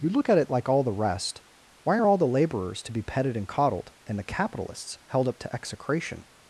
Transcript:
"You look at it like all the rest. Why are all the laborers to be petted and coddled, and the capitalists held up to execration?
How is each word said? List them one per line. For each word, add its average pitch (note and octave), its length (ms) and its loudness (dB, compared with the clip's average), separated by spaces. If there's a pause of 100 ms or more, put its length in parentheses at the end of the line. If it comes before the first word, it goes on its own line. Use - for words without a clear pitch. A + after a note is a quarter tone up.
"You D3+ 80 0
look C4 200 2
at G3 100 8
it C#3 100 2
like B2 180 0
all C3+ 160 4
the B2 80 0
rest. G2 520 -2 (400)
Why F#3 140 2
are A3+ 120 4
all G3+ 120 6
the E3 100 4
laborers A#2+ 560 0
to - 80 -10
be A2 100 -2
petted C3 340 -2
and G2+ 120 -4
coddled, C3 420 0 (160)
and G#2+ 100 -4
the G2 60 -4
capitalists - 880 -6
held C3 200 2
up - 120 -6
to - 160 -8
execration? - 720 -6 (240)